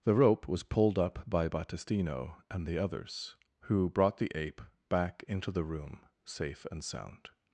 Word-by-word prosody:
The 110 -3 +6
rope 105 - +7
was 90 -1 -1
pulled 110 -2 +4
up 90 +5 0
by 85 -5 +3
Battistino 80 -5 -3
and 90 -4 -5
the 85 +1 -2
others, 95 -3 -4 0.3
who 95 -4 +3
brought 95 +3 +4
the - - -1
ape 75 -2 -5 0.3
back 90 0 0
into 100 -1 -3
the 90 -3 0
room 80 -2 -8 0.2
safe - - -6
and - - -8
sound. - - -9
90 Hz, 165 wpm, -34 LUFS, 80-100 Hz, 0.3 s, rope